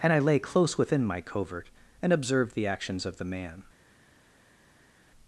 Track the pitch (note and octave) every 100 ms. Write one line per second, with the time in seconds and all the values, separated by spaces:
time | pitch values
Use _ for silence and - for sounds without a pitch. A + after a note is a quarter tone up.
0 | E3 D#3+ C#3 C#3+ - F#3 E3+ - B2+ D3
1 | A2 F2+ - G#2 F2+ E2+ - - - -
2 | F3 E3+ B2+ C3 A#2 - G2+ F#2+ - F#2
3 | F#2 - F#2 F#2 F2+ E2+ - - _ _
4 | _ _ _ _ _ _ _ _ _ _
5 | _ -